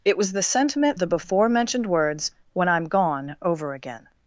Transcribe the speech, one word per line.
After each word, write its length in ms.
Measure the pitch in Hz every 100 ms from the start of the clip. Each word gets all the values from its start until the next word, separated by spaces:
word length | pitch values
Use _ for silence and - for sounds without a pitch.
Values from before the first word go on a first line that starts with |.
It 140 | 202 185
was 140 | 196
the 100 | 196
sentiment 560 | 185 247 285 285 294 185
the 100 | 175
before 400 | 170 - 190 226
mentioned 380 | 233 233 247 220
words, 460 | 170 151 151 - _ _
"When 160 | 180 180
I'm 220 | 170 165
gone," 480 | 196 175 139 139 -
over 320 | 175 165 151
again. 320 | 135 131 117 131 _